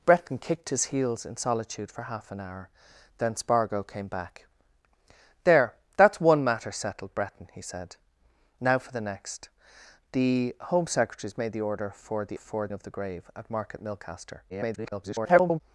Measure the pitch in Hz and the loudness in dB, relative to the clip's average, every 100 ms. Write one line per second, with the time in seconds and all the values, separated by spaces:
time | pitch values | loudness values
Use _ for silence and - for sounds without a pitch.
0 | - 175 - 127 - 165 - 131 - 135 | 8 6 4 -10 -4 -4 -2 -4 -2 0
1 | 127 113 - 110 127 117 107 - 104 - | -2 -2 -8 -6 -2 -2 -4 -10 -10 -10
2 | 120 113 - 101 95 95 92 _ - - | -10 -10 -10 -12 -10 -12 -14 _ -20 -20
3 | - _ 117 110 - 120 110 104 98 104 | -20 _ -2 -2 2 2 2 -2 -6 -10
4 | 98 95 87 - _ _ _ _ _ _ | -8 -8 -8 -14 _ _ _ _ _ _
5 | _ - _ _ - 160 120 _ _ - | _ -20 _ _ 6 6 6 _ _ 6
6 | 202 - 165 151 131 110 107 - 107 - | 6 8 4 6 4 0 -4 -6 -6 -6
7 | 98 - 98 _ 87 - - 90 87 - | -6 -4 -4 _ -18 -14 -12 -10 -12 -16
8 | _ _ _ _ _ _ 127 131 - 120 | _ _ _ _ _ _ 2 2 0 -8
9 | 104 98 - - - _ - - - - | -6 -8 -12 -14 -18 _ -20 -20 -20 -20
10 | _ 131 127 127 123 - - 175 170 - | _ 0 2 2 0 -4 -2 0 0 0
11 | 117 - 104 - 113 110 107 101 101 - | 0 -2 -10 -6 -4 -2 -4 -2 -6 -10
12 | - 107 104 104 - 107 104 101 104 98 | -6 -4 -4 -10 -6 -6 -4 -8 -10 -8
13 | 98 90 - 101 107 110 104 - 107 101 | -8 -8 -12 -20 -8 -6 -6 -10 -10 -10
14 | - 87 - - _ 95 113 107 107 101 | -12 -14 -14 -18 _ -6 -4 -4 -8 -10
15 | 95 113 110 180 180 165 _ | -8 -6 4 6 6 0 _